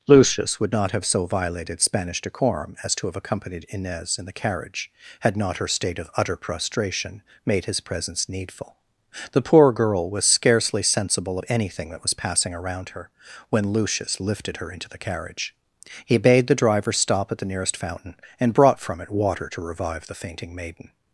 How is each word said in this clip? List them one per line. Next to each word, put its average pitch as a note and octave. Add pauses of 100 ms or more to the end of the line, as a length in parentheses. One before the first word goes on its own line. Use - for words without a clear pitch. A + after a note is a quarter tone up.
Lucius -
would G2+
not G2+
have F#2+
so F#2+
violated F2
Spanish F2+
decorum G2
as -
to -
have F#2
accompanied F2+
Inez F2+
in F#2+
the G2
carriage, - (300)
had G#2
not F#2+
her F2+
state F2
of E2+
utter G2
prostration F#2 (220)
made G2
his -
presence -
needful. - (560)
The C3+
poor D3
girl G#2
was G2+
scarcely A2+
sensible F#2+
of F#2
anything F#2+
that E2
was -
passing F2
around F#2
her F2 (420)
when G2+
Lucius -
lifted G2
her E2+
into F2
the -
carriage. - (500)
He A#2
bade B2
the C#3+
driver G#2+
stop G2
at A2
the -
nearest F#2+
fountain, F2 (260)
and A#2+
brought C#3
from E2+
it -
water G2+
to -
revive E2
the G2
fainting E2+
maiden. E2+ (240)